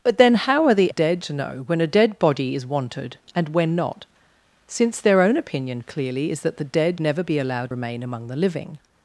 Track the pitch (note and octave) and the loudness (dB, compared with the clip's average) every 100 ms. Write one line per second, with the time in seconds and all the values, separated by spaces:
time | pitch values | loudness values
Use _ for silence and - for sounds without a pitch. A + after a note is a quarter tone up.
0 | B3+ - B3 A#3 - C#4 D#4+ G3+ F#3 - | 0 6 6 6 2 2 4 4 2 2
1 | D#3+ F3+ - C#3+ C3 C3 B2+ E3 E3 G3+ | 0 0 -4 -6 -6 -10 -4 0 2 4
2 | A3+ G3+ E3 C#3 C3 C#3 B2+ C#3+ B2 - | 2 4 2 2 -2 -4 -4 -4 -4 -8
3 | B2+ - - F3 D3+ E3 E3 E3+ D#3+ - | -12 -14 -6 -4 0 0 0 0 -2 -6
4 | - _ _ _ _ _ _ - A#3 A3+ | -18 _ _ _ _ _ _ 0 0 2
5 | G#3+ F#3+ F#3 D4+ - C#3+ C3 A#2+ A#2+ - | 4 6 4 2 -2 -6 -4 -6 -8 -6
6 | C3 B2+ D3+ D3+ E3 - D3 E3 D#3+ F3 | -4 -2 -4 -2 -4 -4 -2 0 0 0
7 | D#3 D3 E3+ D3 C3 B2 B2 B2 A#2+ A#2+ | 0 0 -2 -2 -2 -4 -4 -6 -6 -6
8 | B2 A#2+ A#2 C3 F#3+ D#3 - D3+ _ _ | -8 -8 -8 -2 -2 -2 -10 -16 _ _